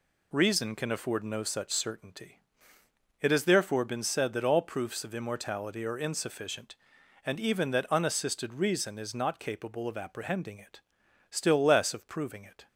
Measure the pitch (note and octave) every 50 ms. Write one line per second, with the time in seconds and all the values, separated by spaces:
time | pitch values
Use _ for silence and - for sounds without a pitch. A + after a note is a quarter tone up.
0 | _ _ _ _ _ _ - C#3 F3 G#3+ G3+ - A#2+ G#2+ A2 - C3+ A#2 A2+ -
1 | - B2+ A2+ G#2+ G#2 G#2+ G#2+ A2 G#2+ - - G#2+ F#2+ - - - - A#2+ A2+ -
2 | - G2 F2+ - - - - _ _ _ _ _ - - - _ _ _ _ _
3 | _ _ _ _ - C#3+ D3+ C#3+ C3+ F3+ F3+ G3 F#3 - C#3 B2+ B2 A#2 B2 A#2+
4 | A2+ - - D3+ C3+ B2 A2+ A#2+ A#2+ B2 D3 E3+ E3+ - - C3+ A#2+ A2+ - -
5 | - A2+ G#2+ A#2 A#2 A#2 A#2+ A#2 - - G#2 G2+ G#2 G#2+ G#2 A2+ A2+ A2+ A#2+ B2+
6 | D3+ D#3 D#3 - - - - - G#2+ F#2+ - - - _ - _ _ _ _ -
7 | _ _ _ - _ - C3+ F3+ A3+ A3 G#3+ F#3+ D#3+ C3+ B2+ B2+ B2+ - D#3 D#3+
8 | E3+ D3+ - - - C3+ - - C3 A2+ A#2 C3+ F#3 G#3 F#3+ - - G#2+ G#2 G#2+
9 | A2 G#2 A2+ A#2+ B2 D3+ E3 - - - G#2+ - - A2+ G#2+ A#2 A#2 A#2+ A2 G#2+
10 | F#2+ F#2+ _ A#2 A2 - F3+ F#3+ D#3+ A2 G#2 G2+ G2 - - - _ _ _ _
11 | _ _ _ _ _ _ - - - E3+ D#3 C#3+ C#3 D3+ D3 A2+ F#2+ - - A2+
12 | _ _ - D#3 D3+ B2+ - G2+ G2+ G2+ - - - _ _